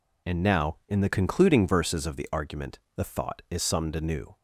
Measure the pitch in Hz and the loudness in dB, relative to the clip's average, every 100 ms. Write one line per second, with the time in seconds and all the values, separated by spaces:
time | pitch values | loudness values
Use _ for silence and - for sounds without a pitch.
0 | _ _ - 87 98 90 76 - _ 101 | _ _ -4 0 2 2 0 -4 _ 0
1 | 95 - 90 - 190 139 90 92 82 85 | 2 2 0 4 6 6 6 2 2 -4
2 | 78 71 - 78 73 73 69 - _ - | -4 -8 -6 -6 -6 -8 -10 -12 _ -8
3 | 92 - 65 - _ 87 - 90 80 80 | -6 -6 -6 -10 _ -6 -2 -2 -2 -4
4 | 80 76 - - | -4 -4 -8 -18